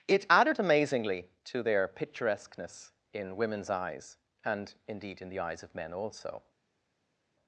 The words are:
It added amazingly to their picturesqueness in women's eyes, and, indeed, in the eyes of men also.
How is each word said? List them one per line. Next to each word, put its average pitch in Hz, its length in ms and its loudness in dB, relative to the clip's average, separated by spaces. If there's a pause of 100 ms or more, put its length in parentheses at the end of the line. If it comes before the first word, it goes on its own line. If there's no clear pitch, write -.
It 196 220 4
added 226 300 6
amazingly 135 680 4 (180)
to 123 180 -4
their 101 240 4
picturesqueness - 1040 -6 (220)
in 95 240 -8
women's 107 340 -2
eyes, 90 460 -4 (280)
and, 101 300 -4 (120)
indeed, 101 340 -10
in 92 80 -12
the 92 100 -6
eyes 85 240 -6
of - 120 -20
men 85 180 -8
also. - 520 -8 (1040)